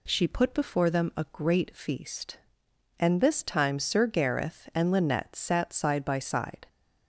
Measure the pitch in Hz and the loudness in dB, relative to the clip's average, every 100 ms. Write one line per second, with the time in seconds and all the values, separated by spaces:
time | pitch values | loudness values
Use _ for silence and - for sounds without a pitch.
0 | - - 170 - 254 - 277 185 175 170 | -4 0 0 2 2 2 -2 2 2 2
1 | 165 - 156 - 156 180 - - - 131 | 0 -4 -8 -4 0 0 0 -6 -6 -6
2 | - - - - _ _ _ _ _ _ | -8 -12 -12 -16 _ _ _ _ _ _
3 | 170 175 262 302 - 165 139 143 - 202 | 2 4 4 2 -4 0 0 0 -2 0
4 | 240 180 135 120 151 - - 160 175 190 | 2 2 0 0 -4 -8 -6 0 2 4
5 | 160 120 - - - 170 175 - 151 143 | 2 0 -4 -12 -2 -2 -2 -2 -2 0
6 | 139 135 - 127 - - - _ _ _ | -2 -4 -2 -4 -4 -12 -20 _ _ _